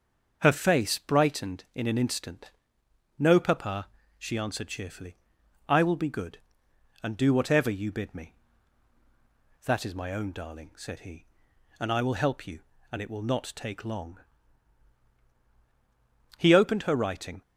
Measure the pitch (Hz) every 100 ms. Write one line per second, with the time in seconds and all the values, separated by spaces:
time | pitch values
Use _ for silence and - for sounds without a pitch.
0 | _ _ _ _ 160 - 185 160 104 -
1 | - 143 151 - 98 92 - - 117 113
2 | 123 - - 85 - _ _ _ _ _
3 | _ - 147 175 185 165 107 98 - _
4 | _ _ - 113 107 - 107 - 92 -
5 | 92 - _ _ _ _ - 143 170 170
6 | 156 123 85 - _ _ _ _ _ _
7 | 113 107 135 127 123 151 127 98 104 101
8 | 98 85 80 _ _ _ _ _ _ _
9 | _ _ _ _ _ _ - 117 107 92
10 | 90 101 104 87 80 80 78 - - 85
11 | 95 82 _ _ _ _ _ _ 113 117
12 | 123 123 147 131 - 78 _ _ _ 101
13 | 104 107 110 127 - - 113 101 113 107
14 | 82 - _ _ _ _ _ _ _ _
15 | _ _ _ _ _ _ _ _ _ _
16 | _ _ _ - 170 175 208 214 - 139
17 | 101 92 - 90 _